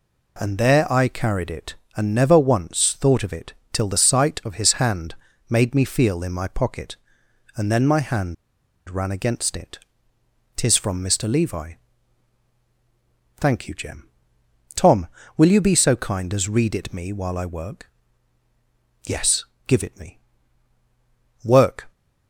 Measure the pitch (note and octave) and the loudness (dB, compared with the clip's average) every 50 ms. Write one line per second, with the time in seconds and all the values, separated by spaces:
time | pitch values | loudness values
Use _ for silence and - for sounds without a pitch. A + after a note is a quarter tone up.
0 | _ _ _ _ _ _ _ - A2 G2+ G2+ G2 A#2 B2+ C#3 D3+ D#3 - B2+ C3 | _ _ _ _ _ _ _ -8 -6 -6 -2 0 2 4 4 4 2 2 0 0
1 | C3 B2 - - - A2+ G#2 F#2+ F2 F2 E2 D2 _ - - - _ _ _ - | 0 0 -2 -2 -2 -2 -2 -2 -4 -6 -8 -10 _ -14 -16 -16 _ _ _ -4
2 | G#2+ G#2+ G#2 A#2 C3+ C3+ E3+ D#3+ C3+ C3 B2+ F#2+ E2+ - - - - - - - | -2 0 2 2 4 6 6 6 6 4 0 0 0 -6 -2 -2 0 0 0 0
3 | - C3+ C3+ A2+ A2+ F#2 E2 E2 - - - _ _ _ - - A2+ G2 F2+ F2 | 2 2 2 2 0 -6 -8 -10 -12 -16 -20 _ _ _ -4 -4 -2 -2 0 2
4 | - - C3+ B2+ C#3 D#3 - - _ A#2 E2+ - G#2+ - - - C3 A#2+ G2+ F2 | 2 4 4 4 2 0 -2 -6 _ -10 -8 0 0 0 2 2 0 0 0 -4
5 | D#2+ D#2+ - - _ _ _ _ _ _ A#2 A#2 B2 A#2+ - C#3 C3 - - - | -8 -12 -14 -16 _ _ _ _ _ _ 2 2 2 2 2 0 0 0 2 2
6 | B2+ G#2 F2+ E2+ F2+ F#2 F2+ F2+ F#2 F#2 - - B2+ G#2 - - D2+ - - _ | 2 2 2 -2 -6 -6 -6 -6 -6 -4 -2 -2 -4 -4 -4 -10 -14 -14 -16 _
7 | _ _ _ _ _ _ _ _ _ - _ - G#2+ G#2 A2 A#2+ C3 C#3+ D3+ D#3 | _ _ _ _ _ _ _ _ _ -14 _ -4 -2 0 2 2 2 2 2 0
8 | C#3 - C3 G#2+ F#2+ F2 E2 _ _ _ _ _ _ _ _ _ _ F2+ F2+ F#2 | 0 -2 -4 -4 -4 -6 -8 _ _ _ _ _ _ _ _ _ _ -10 -6 -6
9 | F#2+ F#2+ G2 F#2 - A#2+ A#2+ - - - - F2 E2 _ - - _ _ _ _ | -4 -4 -6 -4 -2 -4 -4 -2 -6 -6 -6 -8 -14 _ -20 -20 _ _ _ _
10 | _ _ _ _ _ _ _ _ _ _ _ - - A#2+ - - - G#2+ F#2 F2+ | _ _ _ _ _ _ _ _ _ _ _ -2 0 0 0 0 0 -4 -4 -4
11 | F#2 F#2+ - - - G#2+ A#2+ D#3 E3+ C3+ - E2+ D#2 D#2+ E2 _ _ _ _ _ | -2 -4 -4 -2 -2 -2 0 0 -2 -2 -4 -10 -10 -12 -16 _ _ _ _ _
12 | _ _ _ _ _ _ _ _ _ _ _ _ _ _ _ _ _ _ _ _ | _ _ _ _ _ _ _ _ _ _ _ _ _ _ _ _ _ _ _ _
13 | _ _ _ _ _ _ _ _ - C#3+ A#2+ - - - E2 - - D2 - - | _ _ _ _ _ _ _ _ 0 0 0 0 -6 -12 -12 -12 -12 -14 -14 -18
14 | - _ _ _ _ _ _ _ _ _ _ _ _ _ - - - F3+ C#3 G2+ | -20 _ _ _ _ _ _ _ _ _ _ _ _ _ -4 4 6 6 6 6
15 | E2+ - _ - - - _ - D#3 F3 G3+ G#3 F3 G3+ F3+ - - D3+ B2+ - | 0 -6 _ -20 -20 -10 _ 4 6 6 6 4 4 4 2 4 4 2 2 0
16 | - - G#2 F#2 F2+ F2+ G2 G#2 G2 G#2+ G#2+ A#2 A#2 G#2+ A2 F#2+ - - - F2+ | -2 -6 -4 -4 -4 -4 -4 -4 -4 0 0 0 0 0 -2 -6 -8 -8 -10 -8
17 | E2+ F#2 G#2 G2+ F#2 F2+ F2+ F2+ F2+ F2 E2+ E2 D#2+ G2 D#3 _ - _ _ _ | -8 -8 -8 -6 -6 -4 -4 -4 -6 -6 -8 -10 -10 -10 -12 _ -20 _ _ _
18 | _ _ _ _ _ _ _ _ _ _ _ _ _ _ _ _ _ _ _ _ | _ _ _ _ _ _ _ _ _ _ _ _ _ _ _ _ _ _ _ _
19 | _ - - - - - - - - _ _ _ _ - C3 - F#2+ F#2 _ - | _ -8 -6 -2 0 -2 -2 -2 -4 _ _ _ _ 0 0 0 0 -6 _ -18
20 | E2 F2 _ _ _ _ _ _ _ _ _ _ _ _ _ _ _ _ _ _ | -20 -20 _ _ _ _ _ _ _ _ _ _ _ _ _ _ _ _ _ _
21 | _ _ _ _ _ _ _ _ - G#2+ B2 C3+ A#2+ - - - - - _ _ | _ _ _ _ _ _ _ _ -2 4 6 6 6 4 0 -10 -20 -20 _ _
22 | _ _ _ _ _ | _ _ _ _ _